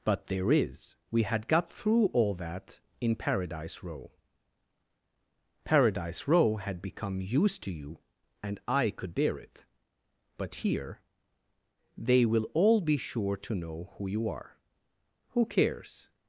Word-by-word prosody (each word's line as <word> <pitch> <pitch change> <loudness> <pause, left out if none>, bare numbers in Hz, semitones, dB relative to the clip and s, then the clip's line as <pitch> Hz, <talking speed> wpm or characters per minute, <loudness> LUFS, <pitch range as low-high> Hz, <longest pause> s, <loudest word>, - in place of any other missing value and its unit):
"But - - 0
there 95 +4 0
is. 155 -2 +1 0.2
We 115 0 +3
had 110 +2 -2
got 165 +1 +3
through 220 +4 +2
all 115 - +2
that 90 +2 -9 0.2
in 115 -2 +1
Paradise 85 -6 -3
Row. - - -10 1.5
Paradise 85 +7 +2
Row 150 -9 +5
had 95 -3 -6
become 95 0 -5
used 160 - +2
to 95 - -3
you, 75 -1 -10 0.4
and 100 -1 -5
I - - +2
could - - -9
bear - - +1
it. - - -18 0.7
But - - -6
here 70 - -3 1.0
They 125 0 +4
will 110 -1 +1
all 215 +7 +6
be 155 -5 +2
sure 100 -6 -2
to 105 +3 -5
know 85 -1 -7
who 100 - -5
you 110 +3 -1
are." - - -9 0.7
"Who 235 -1 +2
cares?" - - -1
110 Hz, 140 wpm, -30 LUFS, 95-140 Hz, 1.5 s, all